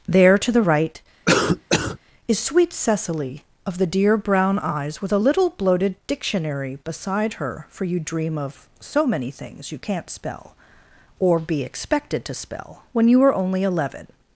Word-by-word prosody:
There, 185 Hz, +1 st, +8 dB
to 240 Hz, -, 0 dB
the 240 Hz, 0 st, +5 dB
right, 160 Hz, -6 st, +2 dB, 1.3 s
is 225 Hz, -4 st, +2 dB
sweet 345 Hz, 0 st, +3 dB
Cecily 155 Hz, -, -2 dB, 0.2 s
of 185 Hz, -2 st, -5 dB
the 190 Hz, -, +2 dB
dear, 200 Hz, +5 st, +3 dB
brown 195 Hz, -1 st, +2 dB
eyes, 150 Hz, -2 st, -4 dB
with 195 Hz, +1 st, -4 dB
a 200 Hz, -, +4 dB
little 295 Hz, -, +3 dB
bloated 190 Hz, 0 st, +1 dB
dictionary 150 Hz, -, -3 dB
beside 195 Hz, +7 st, -3 dB
her 155 Hz, -, -7 dB
for 195 Hz, -, -6 dB
you 180 Hz, 0 st, -2 dB
dream 160 Hz, -1 st, -4 dB
of 140 Hz, -1 st, -8 dB
so 300 Hz, +2 st, 0 dB
many 140 Hz, -, -2 dB
things 140 Hz, -, -12 dB
you -, -, -8 dB
can't -, -, -6 dB
spell, -, -, -10 dB, 0.6 s
or 175 Hz, -3 st, +4 dB
be 160 Hz, -3 st, -3 dB
expected 295 Hz, -, -3 dB
to -, -, -6 dB
spell, -, -, -11 dB
when 230 Hz, -1 st, +4 dB
you 250 Hz, +2 st, +7 dB
are 275 Hz, 0 st, +7 dB
only 190 Hz, 0 st, -1 dB
eleven. 170 Hz, -9 st, -2 dB
190 Hz, 165 wpm, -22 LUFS, 160-215 Hz, 1.3 s, There